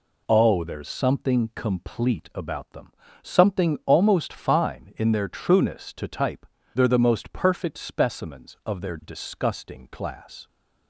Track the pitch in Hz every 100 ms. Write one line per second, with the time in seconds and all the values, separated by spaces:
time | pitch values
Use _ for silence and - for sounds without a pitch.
0 | _ _ - 110 113 95 82 76 73 -
1 | 127 135 135 127 110 - 113 92 - -
2 | 123 92 - - 78 76 - - - _
3 | - - - - 196 190 170 151 - 151
4 | 208 185 - - - 156 127 - - -
5 | 113 107 101 - - 190 113 - - -
6 | 98 - 135 - - _ _ - 127 123
7 | 120 113 - - 185 180 165 - - -
8 | 127 - 90 67 64 - - 98 92 82
9 | - 87 - - 123 - - 69 73 -
10 | 87 67 - - - _ _ _